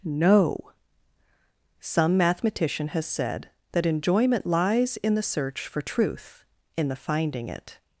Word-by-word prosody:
"No. 175 +4 +3 1.1
Some 165 +3 +2
mathematician 175 -4 0
has 160 +1 -3
said 125 -7 -4 0.2
that 170 -1 0
enjoyment 185 +9 +2
lies 210 +9 +1
in 215 0 +1
the 215 - -1
search 135 -8 -3
for - - -5
truth, - - -3 0.3
in 160 -3 0
the 135 - -3
finding 150 -4 -3
it." - - -12
165 Hz, 130 wpm, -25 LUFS, 150-200 Hz, 1.1 s, No